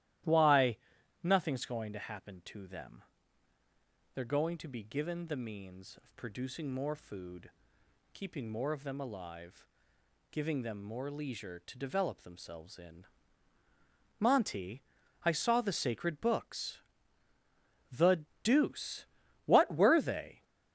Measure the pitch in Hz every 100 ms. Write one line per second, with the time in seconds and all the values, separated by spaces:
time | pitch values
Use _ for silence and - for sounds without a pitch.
0 | _ _ - 160 156 139 127 113 _ _
1 | _ _ 170 190 160 131 - 117 110 104
2 | - 104 - 92 - 107 95 90 58 58
3 | - _ _ _ _ _ _ _ _ _
4 | _ - 120 143 160 170 151 123 107 139
5 | 156 175 170 139 113 104 95 90 92 -
6 | _ - 120 101 131 - 147 131 143 151
7 | - 101 90 90 87 _ _ _ _ _
8 | _ - 196 151 113 110 139 151 139 139
9 | 131 98 87 85 87 - _ _ _ _
10 | _ _ _ 151 151 143 117 101 101 117
11 | 139 147 147 117 98 87 - 120 135 190
12 | 165 95 - 87 - 82 85 - 87 82
13 | 92 _ _ _ _ _ _ _ _ _
14 | _ _ 220 269 - 104 90 120 _ _
15 | _ _ 170 160 - 233 214 - 131 113
16 | 170 151 - 139 - - - - _ _
17 | _ _ _ _ _ _ _ _ _ 123
18 | 175 180 151 _ 208 285 277 - - -
19 | - _ _ _ - 208 339 156 208 320
20 | 151 85 76 - _ _ _